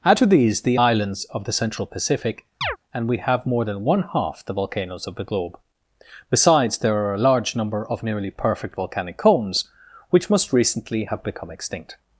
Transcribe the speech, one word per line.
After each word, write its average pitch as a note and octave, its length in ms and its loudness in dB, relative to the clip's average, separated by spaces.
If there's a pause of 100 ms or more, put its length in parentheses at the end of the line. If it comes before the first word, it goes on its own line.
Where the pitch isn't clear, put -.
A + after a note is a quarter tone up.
Add G#3 140 6
to B3 100 4
these B2 340 4
the B2 180 2
islands A2 540 2
of G#2 140 -8
the A2+ 80 -6
Central A2 340 -4
Pacific, - 580 -4 (480)
and A#2 160 -4
we B2 80 0
have B2+ 280 -2
more A#2+ 200 0
than G2+ 180 -6
one F3 300 0
half F#2 320 -4
the - 80 -8
volcanoes F#2+ 520 -4
of F#2+ 100 -10
the G2+ 100 -8
globe. F2+ 320 -4 (720)
Besides C3+ 480 4
there A2 180 0
are G#2 180 0
a G2 60 -2
large A2+ 360 2
number G#2+ 300 -4
of A2 180 -6
nearly G#2 280 -4
perfect - 440 -4
volcanic F2+ 420 -6
cones A#2 480 2 (460)
which F3+ 180 4
must - 240 2
recently A2+ 520 0
have G#2 200 -6
become F#2 280 -8
extinct. - 460 -12 (240)